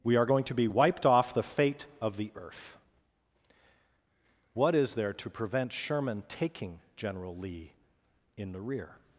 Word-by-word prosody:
We 120 Hz, +1 st, +4 dB
are 120 Hz, 0 st, +6 dB
going 135 Hz, +1 st, +3 dB
to 135 Hz, -, -5 dB
be 120 Hz, -2 st, +3 dB
wiped 115 Hz, -, +4 dB
off 125 Hz, 0 st, +6 dB
the -, -, +1 dB
fate 145 Hz, 0 st, 0 dB
of 110 Hz, -3 st, -3 dB
the 105 Hz, 0 st, -6 dB
earth. -, -, -15 dB, 1.8 s
What 170 Hz, -, +3 dB
is 140 Hz, -4 st, +3 dB
there 105 Hz, -3 st, -2 dB
to -, -, -10 dB
prevent 125 Hz, +3 st, -3 dB
Sherman 130 Hz, -9 st, -3 dB
taking 110 Hz, -, -6 dB, 0.2 s
General 90 Hz, -4 st, -7 dB
Lee 90 Hz, -3 st, -11 dB, 0.6 s
in 100 Hz, -3 st, -9 dB
the 95 Hz, +1 st, -11 dB
rear? 130 Hz, -1 st, -8 dB
115 Hz, 155 wpm, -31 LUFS, 100-135 Hz, 1.8 s, are